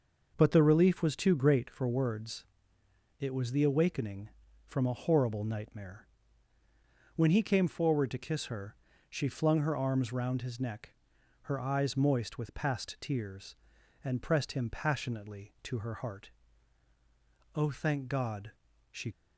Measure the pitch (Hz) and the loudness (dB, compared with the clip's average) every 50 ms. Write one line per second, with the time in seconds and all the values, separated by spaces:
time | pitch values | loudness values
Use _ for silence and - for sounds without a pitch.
0 | _ _ _ _ _ _ _ - 156 151 - 165 151 151 156 165 180 190 170 - | _ _ _ _ _ _ _ 4 4 6 8 6 8 8 8 8 6 6 4 4
1 | - 156 139 - - 196 180 135 127 147 143 127 120 - - - 131 123 120 131 | 0 -2 -2 2 2 2 2 6 6 4 4 4 2 -4 -6 -4 -2 -2 0 0
2 | 135 120 110 107 110 113 - - - _ _ _ _ _ _ _ _ _ _ _ | 0 -2 -2 -6 -8 -10 -14 -14 -16 _ _ _ _ _ _ _ _ _ _ _
3 | _ _ _ _ 139 135 131 131 127 120 127 143 147 147 135 151 165 180 - - | _ _ _ _ -6 -4 -2 -2 -2 0 2 2 2 4 4 4 2 2 2 -2
4 | 117 104 98 95 104 - - - - _ - - _ - - 139 127 127 120 - | -6 -6 -8 -10 -12 -14 -18 -20 -20 _ -20 -20 _ -6 -2 0 0 0 0 -2
5 | - - 165 147 131 113 107 104 104 110 110 107 107 - - 107 101 90 98 107 | 0 2 4 4 4 2 0 -2 -2 -4 -4 -4 -8 -10 -12 -14 -14 -14 -16 -18
6 | - _ _ _ _ _ _ _ _ _ _ _ _ _ _ _ _ _ _ _ | -20 _ _ _ _ _ _ _ _ _ _ _ _ _ _ _ _ _ _ _
7 | _ _ _ - 160 156 170 220 208 - 202 190 185 165 - - 170 165 156 147 | _ _ _ 2 4 6 6 4 4 4 4 4 4 2 0 0 0 2 2 2
8 | 139 123 - 123 - - 160 147 - - 117 104 98 98 - _ _ _ _ _ | 0 0 -2 -8 -4 -4 -4 -4 -4 -6 -8 -8 -8 -12 -16 _ _ _ _ _
9 | _ _ - - 151 131 - - 160 156 156 160 143 156 151 135 135 131 135 131 | _ _ -6 -4 -4 -4 -2 2 2 4 4 4 2 0 -2 0 0 0 2 0
10 | 127 107 120 127 123 127 127 123 120 127 120 117 131 120 107 107 - - _ _ | 0 0 -2 -4 -2 -2 -2 -4 -4 -6 -4 -4 -4 -4 -6 -8 -14 -20 _ _
11 | _ _ _ _ _ _ _ _ _ - 139 131 120 135 139 139 139 131 - 135 | _ _ _ _ _ _ _ _ _ -6 -6 -4 -2 -2 0 0 0 0 2 2
12 | 135 147 139 123 110 - - - 117 - _ - - 143 127 104 - - - _ | 2 2 2 0 -2 -6 -8 -10 -10 -10 _ -6 -4 -4 -4 -4 -8 -12 -14 _
13 | - - 143 123 107 98 95 98 - - - _ _ _ _ _ _ _ _ _ | -6 -4 -4 -4 -4 -8 -12 -14 -16 -20 -20 _ _ _ _ _ _ _ _ _
14 | - 135 127 123 - - 165 147 - - - 135 120 110 - - - 156 143 - | -6 -6 -4 -4 0 0 0 0 0 -2 -4 -4 -4 -4 -6 -2 -2 -2 -2 -2
15 | - 127 117 107 101 107 104 101 98 - _ _ - - 131 113 101 117 110 - | -4 -6 -6 -8 -8 -12 -14 -14 -14 -18 _ _ -10 -8 -6 -6 -6 -6 -8 -6
16 | - 117 98 98 - - _ _ _ _ _ _ _ _ _ _ _ _ _ _ | -8 -8 -8 -10 -16 -20 _ _ _ _ _ _ _ _ _ _ _ _ _ _
17 | _ _ _ _ _ _ _ _ _ _ _ 156 151 151 131 - - 156 147 143 | _ _ _ _ _ _ _ _ _ _ _ -2 -2 -2 -2 -2 -2 -2 -2 -2
18 | 135 123 139 135 123 113 107 101 98 110 _ _ _ _ _ _ _ _ _ - | -4 -4 -4 -4 -2 -4 -6 -8 -12 -14 _ _ _ _ _ _ _ _ _ -10
19 | - 120 - _ _ _ _ | -10 -10 -10 _ _ _ _